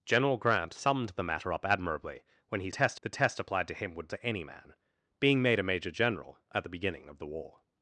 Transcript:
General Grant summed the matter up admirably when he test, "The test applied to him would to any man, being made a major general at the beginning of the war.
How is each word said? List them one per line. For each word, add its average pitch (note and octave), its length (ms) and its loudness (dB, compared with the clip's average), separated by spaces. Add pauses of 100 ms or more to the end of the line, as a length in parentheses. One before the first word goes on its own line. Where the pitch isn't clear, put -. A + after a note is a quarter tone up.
General B2+ 320 4
Grant G2 360 2
summed C3+ 360 0
the F#2 140 -4
matter E2+ 300 -2
up D#2 120 -4
admirably E2+ 580 -2 (240)
when G#2 120 -2
he F#2 100 -6
test, B2 320 0
"The G#2+ 80 -8
test - 300 0
applied F#2 280 -2
to E2+ 60 -8
him F#2 200 -6
would D#2+ 140 -10
to - 160 -8
any A2 220 -4
man, - 300 -18 (440)
being C#3 240 6
made A#2 160 6
a G2 40 0
major F#2 280 0
general E2 480 0 (120)
at G2+ 120 0
the - 60 -12
beginning E2+ 400 -4
of D2 100 -18
the D#2+ 80 -8
war. D2+ 360 -10 (200)